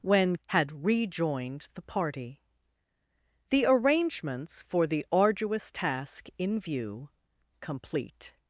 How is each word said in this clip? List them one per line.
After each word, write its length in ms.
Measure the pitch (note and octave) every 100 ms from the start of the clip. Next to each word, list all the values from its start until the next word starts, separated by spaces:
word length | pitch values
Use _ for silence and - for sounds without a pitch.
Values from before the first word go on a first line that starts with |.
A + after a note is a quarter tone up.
When 340 | F#3 G3 F#3 F3+ -
Had 360 | F#3 C#3+ D3+
rejoined 840 | E3 A#3 A3+ E3+ E3 C3+ B2+ C#3 -
the 60 | -
party, 640 | - G3+ D#3+ C#3+ B2 C#3 _ _ _ _ _ _ _ _ _ _ _
the 160 | C4+
arrangements 960 | B3+ C4 B3+ D#4 E4+ - D3 B2+ D#3 -
for 260 | - F3 D#3+
the 200 | D#3 -
arduous 600 | F3+ G#3 G3+ G#3+ G#3+ -
task 560 | - E3+ C3 C#3+ - - -
in 220 | F#3 A3
view 500 | E3+ C3+ A2 G#2+ C#3+ _ _ _ _ _
complete. 760 | - C#3 - D3+ A#2+ _ - _